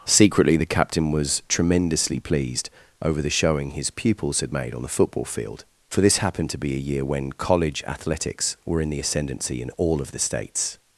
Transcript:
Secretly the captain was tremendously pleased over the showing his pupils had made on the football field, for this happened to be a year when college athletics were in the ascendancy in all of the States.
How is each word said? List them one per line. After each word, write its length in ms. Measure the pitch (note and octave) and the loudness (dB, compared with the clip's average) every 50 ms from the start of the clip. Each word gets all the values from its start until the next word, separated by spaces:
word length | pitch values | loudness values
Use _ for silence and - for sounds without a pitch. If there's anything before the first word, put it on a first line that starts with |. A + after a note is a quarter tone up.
| - | 0
Secretly 520 | - - - G#2+ G2 - - D#2 C#2+ E2 | 2 6 8 8 8 8 4 4 6 4
the 100 | D#2+ D#2+ | 4 2
captain 460 | - - - - - - E2+ D#2+ D#2 | 0 0 0 0 2 2 0 2 2
was 300 | D2+ D2+ D2 C#2+ - - - | 2 0 0 -2 -4 -6 -4
tremendously 720 | _ - - E2+ E2+ F2 F2+ F2+ E2+ D#2+ D#2 - - C2+ B1+ | _ 0 0 2 2 4 2 2 2 0 0 0 -2 -2 -4
pleased 520 | - - E2+ C#2+ C2+ B1 B1 - - - _ - - _ _ _ | 0 0 0 0 0 -2 -4 -6 -8 -8 _ -20 -20 _ _ _
over 180 | - D#2+ D#2 D2 | -2 0 0 0
the 100 | D2 D2+ | 0 0
showing 420 | - - - D#2+ D#2 D2 C#2+ C#2 | 0 2 2 2 2 2 -2 -4
his 180 | C2+ D2 C2+ - | -6 -6 -6 -6
pupils 500 | _ - - A2+ G#2 - - C#2+ C#2+ - | _ 0 0 0 0 2 -2 -2 -2 -2
had 140 | C#2+ B1 | -4 -2
made 200 | D2+ C#2 B1+ A#1+ | -4 -4 -4 -6
on 100 | A#1+ A#1+ | -8 -8
the 60 | B1+ - | -8 -6
football 360 | - - F#2+ - - C#2+ C2+ | 2 2 2 2 2 -6 -6
field, 400 | - - - A1 G#1 G#1+ - - _ _ _ _ _ | -4 -6 -6 -6 -8 -10 -14 -16 _ _ _ _ _
for 120 | - - | 2 6
this 180 | F#2+ G2+ - - | 6 6 6 4
happened 320 | A2 F#2 - - E2 D2 | 0 -2 0 -2 -4 -4
to 80 | - B1+ | -4 -4
be 160 | C#2+ C#2+ C2+ | -4 -2 -2
a 100 | C#2 C#2 | -2 -2
year 200 | C#2 C#2 C2+ C2+ | -2 -2 -2 -2
when 280 | C2+ C#2+ C#2 C#2 C#2 | -2 -2 -2 -4 -6
college 500 | C#2 - - - F#2 F2 E2+ D#2+ C#2+ - - | -6 -6 2 2 4 4 4 0 -2 -4 -8
athletics 680 | - C2+ - - E2 D#2+ D#2+ - - - - - - - _ _ | -8 -10 -6 -4 -4 -4 -2 -4 -8 -4 -4 -6 -6 -6 _ _
were 160 | F2 E2+ E2 | -2 -2 0
in 100 | D#2 D2+ | 0 -2
the 100 | D2 C#2 | -2 -4
ascendancy 600 | C#2+ - - D#2 D2 C2+ C2 - - - C2 B1 | -4 -2 -2 -2 -2 -2 -6 -6 -6 -6 -6 -6
in 100 | B1 B1+ | -6 -8
all 300 | - - F2+ E2 D#2+ D2 | -4 -2 0 0 0 0
of 120 | C2 - | -2 -6
the 60 | - C2+ | -6 -6
States. 600 | - - - A#1 G#1 - _ - - - - _ _ _ _ | -4 -4 -4 -6 -6 -6 _ -6 -6 -6 -8 _ _ _ _